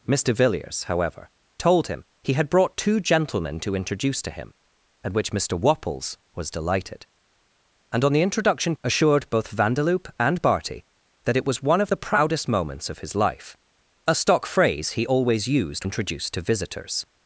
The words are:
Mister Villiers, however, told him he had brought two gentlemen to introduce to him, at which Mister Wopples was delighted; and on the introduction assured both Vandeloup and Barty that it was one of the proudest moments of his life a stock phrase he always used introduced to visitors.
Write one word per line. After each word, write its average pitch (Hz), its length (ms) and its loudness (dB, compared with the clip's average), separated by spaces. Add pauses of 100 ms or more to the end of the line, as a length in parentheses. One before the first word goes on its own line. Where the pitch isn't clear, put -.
Mister 131 260 0
Villiers, 107 520 0
however, 87 440 -2 (280)
told 170 300 4
him 80 180 -8 (180)
he 139 100 0
had 147 160 0
brought 180 280 4
two 214 220 2
gentlemen 110 600 0
to 98 160 -2
introduce 98 480 -2
to 87 80 -8
him, 57 220 -14 (500)
at 92 100 -4
which 104 200 -2
Mister 98 220 -2
Wopples 85 640 -2 (180)
was 80 160 -8
delighted; 87 540 -4 (880)
and 120 120 0
on 139 80 2
the 147 120 4
introduction 190 580 0
assured 147 480 2
both 110 240 -2
Vandeloup 143 540 0 (100)
and 147 240 2
Barty 90 420 -2 (420)
that 120 100 0
it 131 100 0
was 131 160 -2
one 156 180 4
of 202 120 0
the 190 100 0
proudest 156 480 0
moments 82 400 -2
of - 120 -10
his - 140 -10
life 98 440 -2 (500)
a 160 80 2
stock - 300 2
phrase 87 460 2
he 117 140 0
always 120 400 2
used 113 400 0
introduced 95 520 -4
to 87 80 -4
visitors. - 680 -4 (180)